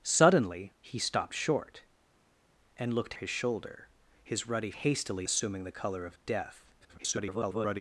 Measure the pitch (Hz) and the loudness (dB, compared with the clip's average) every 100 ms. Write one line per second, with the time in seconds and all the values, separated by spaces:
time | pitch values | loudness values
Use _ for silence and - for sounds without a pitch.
0 | - - 160 185 98 87 98 _ - 117 | 0 8 10 10 4 -4 -10 _ -10 -4
1 | - 107 - - - 143 - - - _ | 0 0 -2 -4 0 0 -2 -18 -20 _
2 | _ _ _ _ _ _ _ - 123 117 | _ _ _ _ _ _ _ -6 -2 0
3 | 110 - 98 - 123 110 - - - _ | -2 -8 -6 -2 -2 -2 -6 -16 -20 _
4 | _ _ - 107 117 117 107 - 147 139 | _ _ -6 -6 -2 -2 -2 0 0 0
5 | - 95 92 - 110 95 92 - 107 92 | -2 -4 -2 -2 -2 -4 -8 -4 -4 -4
6 | 87 - - 107 80 - - _ - - | -8 -10 -4 -4 -4 -12 -20 _ -20 -8
7 | - 110 101 101 107 104 104 101 | -4 -2 -2 -2 -2 0 0 0